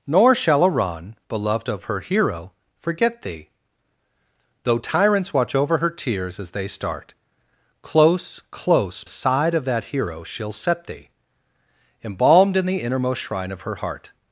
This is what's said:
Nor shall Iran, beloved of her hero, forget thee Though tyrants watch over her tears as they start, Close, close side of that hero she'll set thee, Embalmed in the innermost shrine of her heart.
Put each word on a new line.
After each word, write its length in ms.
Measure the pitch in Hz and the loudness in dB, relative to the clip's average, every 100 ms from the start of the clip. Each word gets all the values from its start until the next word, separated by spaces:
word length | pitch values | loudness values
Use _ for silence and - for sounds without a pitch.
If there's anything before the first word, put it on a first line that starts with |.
| - | 2
Nor 280 | 165 247 | 6 6
shall 280 | 254 - 143 | 4 4 4
Iran, 520 | 185 143 95 82 90 110 _ | 4 2 -2 -4 -10 -16 _
beloved 400 | 110 104 110 - | -4 0 -2 -2
of 160 | 101 | -6
her 140 | - 98 | -4 -6
hero, 520 | - 202 156 80 90 _ _ _ | -2 -2 0 -4 -12 _ _ _
forget 440 | - 165 233 233 | -8 0 0 0
thee 280 | 98 82 78 _ _ _ _ _ _ _ _ _ _ _ | -10 -10 -14 _ _ _ _ _ _ _ _ _ _ _
Though 140 | 123 117 | 0 0
tyrants 560 | - 165 208 202 185 | 0 2 4 2 0
watch 220 | 143 120 | 0 2
over 240 | 135 143 127 | 0 2 0
her 120 | 165 | 0
tears 480 | - 131 98 92 90 | -4 -4 -2 -4 -6
as 120 | 92 | -8
they 180 | 104 95 | -6 -6
start, 460 | - 90 76 - _ _ _ _ _ _ _ | -4 -6 -6 -12 _ _ _ _ _ _ _
Close, 600 | - 160 156 180 - - _ | 0 6 6 4 -4 -14 _
close 540 | - - 156 95 - - | -8 2 2 2 -8 -8
side 460 | - 131 131 165 | -4 0 0 0
of 120 | 165 | -2
that 200 | 131 117 | -2 -4
hero 380 | - 139 95 80 | -2 -4 -4 -6
she'll 300 | 85 - 107 | -10 -8 -6
set 340 | - - 170 - | -4 -2 -2 -6
thee, 240 | 82 76 _ _ _ _ _ _ _ _ _ | -14 -16 _ _ _ _ _ _ _ _ _
Embalmed 540 | 110 95 127 170 196 190 | -10 2 6 6 6 2
in 80 | |
the 160 | 180 185 | 0 -2
innermost 400 | 120 131 127 127 | -2 -2 -2 -4
shrine 300 | - 98 92 | -6 -6 -6
of 100 | 92 | -6
her 140 | - 101 | -8 -6
heart. 360 | 90 78 - _ _ | -6 -6 -14 _ _